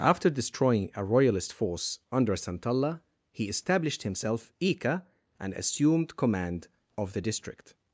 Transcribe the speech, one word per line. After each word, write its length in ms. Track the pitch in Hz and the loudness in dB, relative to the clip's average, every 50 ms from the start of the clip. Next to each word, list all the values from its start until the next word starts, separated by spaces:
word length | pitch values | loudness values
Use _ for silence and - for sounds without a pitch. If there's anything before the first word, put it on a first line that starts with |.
After 300 | - 147 175 - - 180 | 4 2 2 4 2 0
destroying 580 | 147 139 - - - - 139 127 120 104 95 - - | 0 0 -6 -6 -2 2 4 4 4 2 0 -2 -4
a 80 | 104 98 | -6 -2
Royalist 500 | 95 113 131 139 127 104 92 - - - | 2 4 6 6 6 4 2 -2 -6 -4
force 460 | - 113 92 85 85 - - - - _ _ | -2 -2 -2 -2 -4 -6 -8 -10 -10 _ _
under 220 | 120 131 127 107 95 | 0 2 2 2 2
Santalla, 680 | 85 - 92 90 85 - 120 123 131 139 151 170 165 _ _ _ _ _ _ | -2 -2 -6 -8 -4 -2 0 0 0 0 -2 -4 -6 _ _ _ _ _ _
he 160 | _ - 110 | _ -4 -4
established 540 | 98 104 - - - 185 190 160 147 - - | -2 -2 -6 -2 0 0 2 0 -2 -4 -4
himself 500 | - 104 95 - - 107 113 117 - _ _ _ | -6 -6 -6 -2 -2 -2 -2 -2 -6 _ _ _
Ica 440 | 175 190 151 - - 120 156 185 - _ _ _ _ _ _ _ | 0 0 0 0 0 -2 -2 -2 -4 _ _ _ _ _ _ _
and 140 | - 98 92 | -8 -8 -6
assumed 640 | - - - - - 143 151 160 165 165 - - | -4 -6 -4 0 2 4 4 4 2 0 -2 -2
command 520 | - 147 120 104 92 90 87 87 85 - _ _ _ _ _ _ | 0 0 2 2 2 0 -2 -4 -6 -8 _ _ _ _ _ _
of 160 | - 104 92 95 | -6 -6 -4 -4
the 80 | 107 | -4
district. 540 | 87 110 104 - - - - - _ - _ _ _ _ | -4 -4 -4 -4 -8 -12 -16 -16 _ -20 _ _ _ _